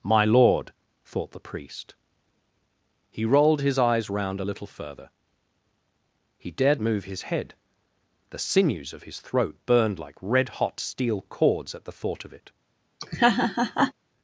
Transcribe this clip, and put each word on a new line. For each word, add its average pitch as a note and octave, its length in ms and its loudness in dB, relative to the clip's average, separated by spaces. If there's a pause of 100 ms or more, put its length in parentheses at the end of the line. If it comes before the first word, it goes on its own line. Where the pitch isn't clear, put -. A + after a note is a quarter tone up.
My G#2+ 220 4
lord!" G#2+ 480 4 (320)
thought E2+ 260 -6
the - 160 -16
priest. - 460 -12 (1160)
He A2 120 -4
rolled C#3+ 380 4
his C#3 160 0
eyes A#2+ 320 2
round G2 300 -4
a F#2+ 60 -4
little G2 220 -6
further. C#2+ 440 -14 (1300)
(He F2+ 120 -8
dared C3+ 300 2
move G#2+ 260 0
his F#2+ 180 -10
head; - 320 -6 (720)
the - 80 -12
sinews G#2+ 560 0
of D2+ 100 -16
his - 160 -14
throat G2+ 460 -2
burned A2 320 4
like D2 240 -12
red B2 380 0
hot G2+ 200 -4
steel A2+ 420 -2
cords F2+ 520 0
at E2+ 100 -14
the - 80 -10
thought F2+ 320 -6
of C#2+ 80 -14
it.) - 200 -20 (1700)